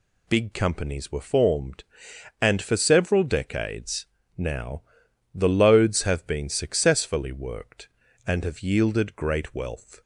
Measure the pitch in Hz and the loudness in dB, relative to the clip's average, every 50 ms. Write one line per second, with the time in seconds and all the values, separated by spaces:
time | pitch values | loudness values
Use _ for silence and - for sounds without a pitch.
0 | _ _ _ _ _ _ 113 113 113 107 _ - 104 90 82 - 73 73 69 71 | _ _ _ _ _ _ 0 0 0 -2 _ -2 0 0 0 -2 -6 -6 -6 -8
1 | - - - 69 - - - 135 123 98 80 71 67 65 - - - _ _ - | -8 -8 -10 -10 -6 0 2 4 4 4 2 0 -4 -8 -12 -16 -20 _ _ -20
2 | - - - - - - _ _ 113 107 104 95 - - 117 107 - - 156 175 | -20 -20 -20 -20 -20 -20 _ _ 0 2 2 0 0 -2 -2 -2 4 4 4 4
3 | 180 - 208 196 185 127 - 73 67 _ - 64 55 53 53 57 60 - - - | 4 2 0 0 2 0 -2 -2 -2 _ -6 -6 -6 -6 -8 -12 -10 -10 -10 -10
4 | - _ _ _ _ _ _ - 87 80 71 65 58 62 67 76 _ _ _ _ | -10 _ _ _ _ _ _ -6 -4 -4 -4 -6 -8 -8 -10 -12 _ _ _ _
5 | _ _ _ _ _ _ - 95 95 92 92 98 104 107 110 110 113 113 107 - | _ _ _ _ _ _ -4 0 2 2 4 6 6 8 8 8 6 4 2 -2
6 | - 101 90 82 _ - 80 73 73 69 - - - - - - - 170 156 - | 0 0 -2 -2 _ -6 -4 -4 -4 -6 -6 -8 -8 -6 -4 0 2 2 2 2
7 | - - - 76 67 65 65 67 65 62 58 53 - _ - - - _ _ _ | -2 -4 -4 -4 -4 -6 -8 -10 -10 -10 -10 -12 -14 _ -20 -20 -20 _ _ _
8 | _ _ _ _ _ - 90 90 92 87 78 - - 92 98 107 110 110 107 113 | _ _ _ _ _ -4 -4 -2 -2 -6 -8 -6 -4 0 2 2 2 2 2 -2
9 | 107 - _ - 76 78 78 78 76 - - 65 62 62 57 - - _ - - | -2 -2 _ -6 -2 -2 -2 -2 -4 -6 -10 -8 -8 -8 -10 -12 -16 _ -20 -20
10 | _ | _